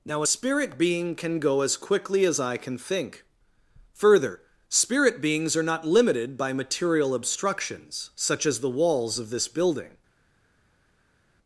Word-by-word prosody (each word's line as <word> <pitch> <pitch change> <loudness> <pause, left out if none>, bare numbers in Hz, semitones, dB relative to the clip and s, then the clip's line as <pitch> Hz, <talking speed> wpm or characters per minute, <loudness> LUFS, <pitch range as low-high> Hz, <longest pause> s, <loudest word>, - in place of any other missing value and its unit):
Now 150 0 -4
a - - +3
spirit 265 - +1
being 175 0 0
can 165 +1 -4
go 140 -3 +1
as 135 - +1
quickly 195 -1 0
as 160 -5 +2
I 125 -3 -2
can 130 +1 -9
think. 185 +10 -6 0.7
Further, 420 -2 +4 0.3
spirit 255 -2 +3
beings 155 0 0
are 165 - +2
not 160 0 -3
limited 135 - +3
by 135 -1 -3
material 135 +1 0
obstructions 125 +12 -4
such - - 0
as 150 -4 0
the 140 - -2
walls 125 -5 0
of 115 -2 -10
this 120 -2 -1
building. 170 -4 -2
155 Hz, 145 wpm, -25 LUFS, 130-175 Hz, 0.7 s, Further